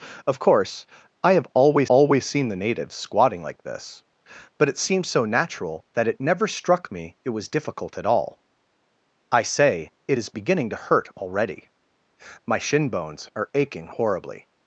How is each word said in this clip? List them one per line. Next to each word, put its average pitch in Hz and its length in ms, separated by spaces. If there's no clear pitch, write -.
Of 139 140
course, - 480
I 180 100
have 160 200
always 143 380
always 139 380
seen 139 240
the 98 80
natives 101 360
squatting 104 480
like 71 220
this, - 400
but 147 100
it 139 100
seemed 190 280
so 139 180
natural 107 720
that 117 160
it 113 100
never 175 300
struck - 420
me 82 320
it 135 60
was 110 180
difficult - 500
at 90 80
all. 101 380
I 120 120
say, 107 480
it 135 100
is 110 140
beginning 113 400
to - 160
hurt 139 300
already. 95 520
My 113 100
shin 143 320
bones 80 460
are 110 180
aching 123 360
horribly." 85 580